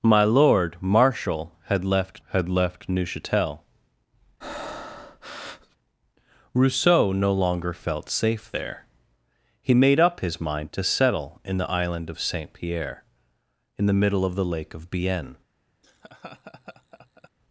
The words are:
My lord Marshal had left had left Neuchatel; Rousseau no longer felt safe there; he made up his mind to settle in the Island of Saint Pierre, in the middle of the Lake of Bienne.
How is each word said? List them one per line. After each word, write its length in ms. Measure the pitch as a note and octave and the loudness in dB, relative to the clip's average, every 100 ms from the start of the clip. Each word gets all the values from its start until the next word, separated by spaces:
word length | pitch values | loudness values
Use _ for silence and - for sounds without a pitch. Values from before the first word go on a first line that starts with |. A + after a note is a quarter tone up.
My 200 | A2+ G#2+ | 6 4
lord 540 | G#2 B2 D3+ G#2 F2 D#2+ | 4 4 4 4 0 -4
Marshal 720 | F#2 G#2+ C3 A2+ - D#2+ E2 _ | 0 4 4 2 -4 -4 -6 _
had 200 | - G2 | -4 -2
left 380 | F#2+ F#2+ F#2 - _ | 2 0 -2 -12 _
had 220 | F#2+ F2 | -2 0
left 400 | F2+ F2+ - - | 0 0 -4 -4
Neuchatel; 760 | F#2 F2 E2 - G#2+ E2 D2+ _ _ _ _ _ _ _ _ - - - - - - - _ - - - - _ _ _ _ _ _ _ _ _ | -2 -2 -6 -2 -2 -2 -6 _ _ _ _ _ _ _ _ -14 -12 -12 -12 -16 -18 -20 _ -18 -16 -16 -18 _ _ _ _ _ _ _ _ _
Rousseau 560 | B2 C3+ - F3 E3+ G#2 | 2 2 4 4 4 4
no 200 | F#2+ G2 | 2 2
longer 400 | G2 F2+ F2 F2 | 2 2 0 -4
felt 380 | E2+ - D#2 - | -4 -4 -4 -6
safe 400 | - A2 A2+ - | -2 0 -2 -6
there; 380 | D2 C#2 - _ _ _ _ _ _ _ _ | -8 -8 -12 _ _ _ _ _ _ _ _
he 140 | - | 2
made 240 | B2 C3+ C#3 | 4 6 4
up 220 | F3 E3+ | 2 2
his 200 | F2+ - | -6 -4
mind 300 | D#2 D2+ D2+ | -4 -4 -6
to 120 | - | -6
settle 560 | F#2 - C3 F#2 C#2+ - | -4 0 0 0 -6 -12
in 120 | - F#2 | -6 -4
the 120 | F2+ | -2
Island 400 | F2+ F2 E2+ D#2+ | -2 -2 -4 -8
of 100 | D#2+ | -8
Saint 320 | - E2+ D2+ | -6 -6 -10
Pierre, 520 | - E2+ E2+ C#2+ - _ _ _ _ _ _ _ - | -8 -6 -4 -6 -10 _ _ _ _ _ _ _ -2
in 80 | |
the 80 | G2+ | 0
middle 320 | G2 G2+ G2 | 2 2 2
of 80 | F#2+ | 0
the 120 | F#2 | -2
Lake 280 | F2+ E2 D#2 | -2 -4 -6
of 160 | E2+ D#2+ | -12 -6
Bienne. 460 | F2+ F#2 F#2 C2 - _ _ _ _ _ _ - - - - - - - - _ - - _ - _ _ | -4 -2 -2 -6 -16 _ _ _ _ _ _ -20 -20 -20 -20 -20 -20 -20 -20 _ -20 -20 _ -20 _ _